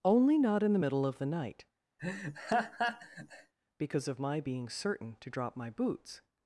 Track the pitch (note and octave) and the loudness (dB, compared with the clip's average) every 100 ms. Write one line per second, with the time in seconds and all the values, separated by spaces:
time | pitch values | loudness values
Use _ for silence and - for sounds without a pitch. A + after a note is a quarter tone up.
0 | F#3 A#3 C4 D#4 A#3+ G#3 G#3 G3+ C#3+ C3+ | 6 6 6 6 4 4 4 4 4 2
1 | C3+ B2+ C#3 E3+ A#2+ - - _ _ _ | 0 0 -4 -4 -6 -10 -20 _ _ _
2 | E3+ G3 F3+ D3 - A#3+ A3+ - A#3 A#3 | -8 -8 -10 -10 0 0 0 -4 -4 -4
3 | - - - - _ _ _ _ D3 D3 | -18 -20 -20 -20 _ _ _ _ -2 -2
4 | C3+ B2+ C#3 D3+ C#3+ B2+ A#2+ - G3+ - | -4 -4 -4 -4 -4 -6 -6 -6 -6 -4
5 | A2+ A2 B2+ C3 A#2+ C3 A#2 A2+ B3 - | -8 -12 -10 -6 -6 -6 -10 -2 -2 -2
6 | - - _ _ | -10 -20 _ _